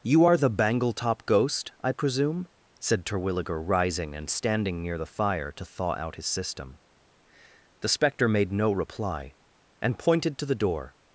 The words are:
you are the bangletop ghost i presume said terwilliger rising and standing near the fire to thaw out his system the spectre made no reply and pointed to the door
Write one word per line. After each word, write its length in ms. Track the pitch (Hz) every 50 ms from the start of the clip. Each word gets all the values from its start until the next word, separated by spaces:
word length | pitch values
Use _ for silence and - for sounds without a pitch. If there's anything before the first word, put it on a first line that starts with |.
| -
you 220 | 120 139 160 170
are 140 | 170 175
the 120 | 156 139 127
bangletop 760 | 107 90 107 107 117 123 120 123 110 - 120 117 110 - -
ghost 460 | - 110 101 120 143 - - - - - _
i 100 | - 127
presume 560 | 131 - - 139 123 131 143 147 160 175 180 - _ _ _ _ _ _
said 240 | - - 117 98 90
terwilliger 580 | - 104 95 90 95 90 90 82 85 85 80
rising 540 | 80 90 98 90 90 92 82 87 82 76 73
and 140 | 76 78 76
standing 520 | - - - 117 107 110 104 95 87 85
near 160 | 85 85 85
the 80 | 80 80
fire 460 | - - - 107 101 95 85 71 73
to 140 | - - 90
thaw 280 | - - - 92 87 71
out 200 | - 80 82 78
his 120 | - 78
system 520 | - - 95 90 - - - 69 65 67 - _ _ _ _ _ _ _ _ _ _ _ - - - - - _ _ _ _
the 80 | -
spectre 400 | 107 - - 151 143 - - 123
made 240 | 113 107 104 101 92
no 200 | 98 101 107 110
reply 680 | 101 92 82 - - - 107 95 82 73 67 69 - _ _ _ _ _ _ _ _ _
and 180 | - 117 120
pointed 400 | - - 170 165 170 - 165 143
to 80 | - 147
the 100 | 139 135
door 400 | 107 107 92 85 76 67 67 _ _ _ _